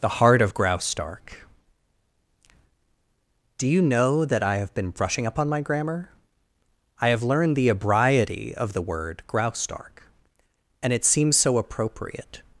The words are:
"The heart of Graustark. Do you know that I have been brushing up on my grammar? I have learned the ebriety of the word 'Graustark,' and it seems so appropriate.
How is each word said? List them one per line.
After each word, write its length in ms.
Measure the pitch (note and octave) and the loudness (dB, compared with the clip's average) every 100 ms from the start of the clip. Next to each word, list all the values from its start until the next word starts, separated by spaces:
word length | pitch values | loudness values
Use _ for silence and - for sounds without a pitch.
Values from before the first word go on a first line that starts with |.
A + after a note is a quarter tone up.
"The 160 | G#2 - | -4 4
heart 240 | A#2+ B2 | 6 6
of 140 | G#2 | 4
Graustark. 880 | - F#2+ F2+ - - D#2 F2+ - - - _ _ _ _ _ _ _ _ _ _ _ _ _ _ _ _ _ _ _ _ - | 2 0 0 -4 -6 -8 -12 -18 -20 -20 _ _ _ _ _ _ _ _ _ _ _ _ _ _ _ _ _ _ _ _ -6
Do 80 | C3 | 0
you 160 | F3 | 2
know 420 | E3+ A#2+ B2+ D3+ | 4 4 2 2
that 160 | D3 A#2 | 0 0
I 160 | G2+ G2+ | 0 -2
have 160 | G2 | -2
been 160 | - F#2 | -4 -6
brushing 380 | - F#2 - A2+ | -4 -4 -2 -4
up 100 | - | -2
on 100 | D3 | -2
my 140 | D3 | -4
grammar? 480 | C#3+ D3 D#3 E3+ F3+ _ _ _ _ _ _ _ _ _ | -4 -4 -4 -8 -10 _ _ _ _ _ _ _ _ _
I 100 | A#2+ | 0
have 120 | A#2 | 2
learned 340 | A#2+ C#3+ E3 | 0 0 2
the 120 | C#3 B2 | 2 2
ebriety 880 | G2+ G#2 G#2 B2+ C3+ G#2 F#2 A2 | 2 2 4 4 4 2 -4 -10
of 180 | - - | -8 -6
the 80 | F#2+ | -4
word 400 | F2+ D#2+ D#2+ E2 - | -6 -6 -6 -10 -6
'Graustark,' 760 | A2 A2+ - - - - - - _ _ _ _ _ _ _ | -2 -2 -4 -10 -10 -16 -20 -20 _ _ _ _ _ _ _
and 100 | B2+ | -2
it 140 | B2 | 0
seems 320 | - - D3+ D3 | 2 2 2 2
so 220 | C#3+ A#2+ | 2 0
appropriate. 840 | - - A2 - - - - - - _ | -2 -6 -6 -6 -12 -12 -16 -20 -20 _